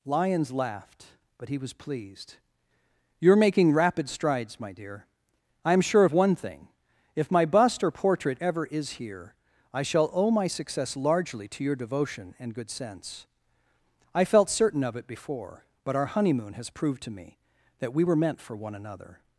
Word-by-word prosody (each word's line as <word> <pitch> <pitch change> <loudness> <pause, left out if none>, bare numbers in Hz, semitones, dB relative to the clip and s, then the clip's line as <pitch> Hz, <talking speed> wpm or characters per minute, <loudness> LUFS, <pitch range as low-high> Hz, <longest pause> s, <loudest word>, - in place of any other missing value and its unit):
Lyons 155 0 0
laughed, 125 -7 -7 0.2
but - - -15
he 140 0 -4
was 130 -3 -10
pleased. 110 -9 -12 0.8
"You 180 +3 +8
are 210 +2 +7
making 190 -6 +5
rapid 160 -2 +2
strides, 125 -6 -3
my 105 -4 -10
dear. 100 +2 -15 0.6
I 170 - +3
am 185 - +6
sure 200 +2 +6
of 175 -5 +4
one 185 0 +4
thing - - -13 0.5
if 155 -2 -1
my 175 -2 +4
bust 215 +8 +4
or - - +2
portrait 165 -10 -1
ever 165 -1 -2
is 150 -4 -7
here, 100 -7 -13 0.4
I 130 - -4
shall 155 +2 +1
owe 195 +5 +2
my 210 -5 +2
success 140 -5 -5
largely 135 - -1
to 105 +7 -9
your 145 0 -1
devotion 120 -6 -6
and 120 -3 -11
good 120 -2 -11
sense. 110 -9 -11 0.9
I 180 +2 +3
felt 205 +1 +6
certain 205 -12 +2
of 120 -1 -5
it 120 - -11
before, - - -11 0.2
but 135 0 -4
our 140 +1 0
honeymoon 135 - -1
has 120 -2 -10
proved 140 -5 -4
to 120 - -10
me 90 -7 -17 0.4
that - - -7
we 165 +2 +3
were 175 -2 +2
meant 160 -1 0
for 115 - -13
one 105 0 -11
another." 100 -1 -16
140 Hz, 185 wpm, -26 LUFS, 115-175 Hz, 0.9 s, You